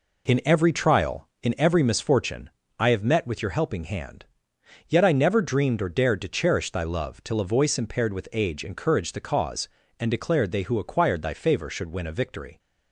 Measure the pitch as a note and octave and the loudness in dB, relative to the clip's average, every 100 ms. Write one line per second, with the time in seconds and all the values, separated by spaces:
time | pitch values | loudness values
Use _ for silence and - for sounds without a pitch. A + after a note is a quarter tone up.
0 | _ _ - B2 - E3 E3 - D#3+ B2+ | _ _ 0 2 4 4 4 2 4 4
1 | D2 - _ _ A#2+ - D#3+ E3+ B2+ G#2+ | 2 -4 _ _ -4 2 2 4 2 0
2 | - B2+ - B1 C2+ _ _ - A#2 A2+ | 2 2 2 -10 -14 _ _ 0 2 2
3 | G#2+ D#3+ A#2+ A2 G2+ A2 D#3+ F2+ D#2+ G2 | 2 0 0 -6 -4 -2 -2 -4 -6 -8
4 | C2+ - - _ _ _ _ - _ D#3+ | -8 -16 -20 _ _ _ _ -20 _ 4
5 | F#3+ C#3 D3+ A3 E3 C3 C#3 A2+ F#2 E2 | 4 4 4 2 0 0 0 0 -2 0
6 | B2+ G2 F#2 - F3 G#2+ - F#2 E2 E2+ | 0 0 -4 -2 0 0 -2 -4 -4 -4
7 | C#2 - - A2 F#2 A#2 D3 - A2+ - | -6 -10 -6 -4 0 0 0 -2 -4 -2
8 | A2+ F#2+ - A2+ G2+ D2 - F#2 - C3+ | -2 -4 -6 -2 -2 -4 -10 -6 0 0
9 | E2 - - C#3+ D2+ B1 - _ _ _ | -2 -10 -4 -2 -2 -6 -10 _ _ _
10 | A#2 A#2 - D#3+ G2+ G2+ F2+ A#2 - - | -2 -2 0 0 0 -2 -2 -4 -2 0
11 | E3 F2 D#2 D2 D#3+ C#3+ D2 - E2+ F2 | 0 0 -4 -4 0 0 -2 -8 -8 -6
12 | E2 E2+ C3 - C2+ - _ _ _ | -6 -4 -6 -6 -14 -18 _ _ _